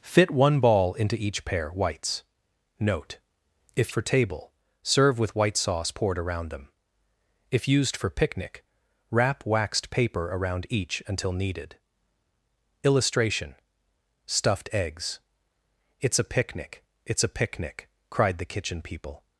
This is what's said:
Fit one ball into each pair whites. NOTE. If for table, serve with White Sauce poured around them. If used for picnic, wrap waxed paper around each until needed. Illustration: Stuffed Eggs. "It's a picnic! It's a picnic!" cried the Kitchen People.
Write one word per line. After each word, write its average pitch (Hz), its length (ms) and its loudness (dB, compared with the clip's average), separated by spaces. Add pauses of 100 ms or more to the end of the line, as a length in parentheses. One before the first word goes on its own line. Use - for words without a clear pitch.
Fit - 300 4
one 143 280 4
ball 101 360 4
into 107 200 0
each 104 300 -4
pair 80 240 -2
whites. 90 540 -4 (560)
NOTE. 101 400 -2 (560)
If - 180 0
for - 140 -2
table, 107 500 0 (300)
serve 135 360 4
with 113 180 0
White 107 220 2
Sauce 85 340 -2
poured 95 280 -2
around 85 320 -4
them. 69 180 -12 (800)
If - 180 0
used 139 280 2
for - 120 -4
picnic, - 560 -4 (460)
wrap 123 340 2
waxed 107 460 0
paper 87 400 0
around 90 400 -2
each 98 380 -4
until 95 240 -2
needed. 90 440 -4 (1080)
Illustration: 120 720 2 (680)
Stuffed - 480 -2
Eggs. 85 460 -4 (840)
"It's - 200 0
a 117 40 0
picnic! - 600 -4 (200)
It's - 200 -2
a 113 40 -2
picnic!" - 640 -6 (180)
cried 95 300 2
the 87 80 -8
Kitchen 90 360 -6
People. - 420 -12 (160)